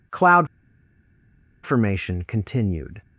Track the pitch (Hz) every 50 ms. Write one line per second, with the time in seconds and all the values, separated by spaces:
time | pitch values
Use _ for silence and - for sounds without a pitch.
0 | _ _ - - 185 175 175 175 165 - _ _ _ _ _ _ _ _ _ _
1 | _ _ _ _ _ _ _ _ _ _ _ _ - - 143 120 110 101 98 90
2 | - - 92 87 87 - - 110 98 - - 123 110 98 87 80 65 62 82 107
3 | _ _ _